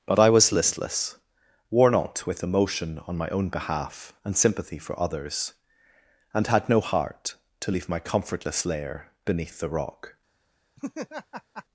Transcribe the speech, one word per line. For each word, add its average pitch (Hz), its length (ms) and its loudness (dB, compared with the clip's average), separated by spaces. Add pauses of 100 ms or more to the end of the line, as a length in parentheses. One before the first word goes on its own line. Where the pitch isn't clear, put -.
But 98 140 4
I 110 100 8
was 113 220 6
listless, - 640 -2 (520)
worn 120 240 6
out - 320 -2
with 87 180 -4
emotion 90 600 0
on 87 120 -6
my 82 120 -2
own 95 200 -2
behalf - 640 -6 (120)
and 101 100 -4
sympathy 95 440 0
for - 200 -10
others, 76 540 -4 (800)
and 107 140 0
had 113 220 4
no 113 100 8
heart - 560 -2 (260)
to - 100 -4
leave 90 180 -2
my 85 120 -2
comfortless - 640 -4
lair 73 460 -6 (160)
beneath 85 340 -4
the 80 100 -4
rock. - 460 -6 (1600)